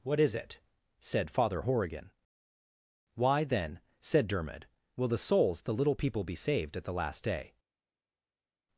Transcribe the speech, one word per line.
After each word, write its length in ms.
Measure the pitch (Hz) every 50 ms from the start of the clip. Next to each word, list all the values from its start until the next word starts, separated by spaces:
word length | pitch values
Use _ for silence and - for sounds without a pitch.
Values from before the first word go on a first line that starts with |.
| _
"What 160 | 127 147 147
is 140 | 156 127 98
it?" 260 | - - - - - _ _ _ _ _ _ _ _
said 300 | - - - 113 90 -
Father 320 | - - 120 104 95 80
Horrigan. 500 | 69 120 131 117 98 82 78 73 - 98 _ _ _ _ _ _ _ _ _ _ _ _ _ _ _ _ _ _ _ _ _
"Why, 300 | 113 120 127 139 147 160
then," 380 | 131 127 101 85 78 90 90 _ _ _ _
said 280 | - - - 156 120
Dermod, 380 | 90 101 92 80 73 - 69 - _ _ _ _ _ _
"will 100 | - 127
the 100 | 120 117
souls 440 | 113 - - 196 196 139 98 85 -
the 120 | - - 113
Little 220 | 107 139 147 139
People 280 | - - 135 - 107 92
be 120 | 87 90
saved 400 | - - - 147 113 80 76 -
at 100 | 92 82
the 80 | - 90
Last 300 | 90 82 73 71 - -
Day?" 300 | 113 92 73 60 - _ _ _ _ _ _ _ _ _ _ _ _ _ _ _ _ _ _ _ _ _ _ _ _ _